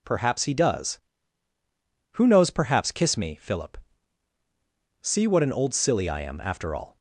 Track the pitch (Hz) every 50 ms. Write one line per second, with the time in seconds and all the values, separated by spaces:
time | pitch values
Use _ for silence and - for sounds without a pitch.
0 | _ - 123 101 120 120 123 - - 147 139 131 170 139 82 - - - - _
1 | _ _ _ _ _ _ _ _ _ _ _ _ _ _ _ _ _ _ _ _
2 | _ _ _ - 233 247 214 185 180 165 - - 156 - 143 110 - - - -
3 | 170 156 - - 92 80 76 _ _ - 104 85 78 - - - - _ _ _
4 | _ _ _ _ _ _ _ _ _ _ _ _ _ _ _ _ _ _ _ _
5 | - - - 208 220 220 190 170 147 139 - 120 131 135 - - - 143 123 101
6 | 92 85 73 76 73 71 69 78 - 95 87 - - 82 76 - - - _ _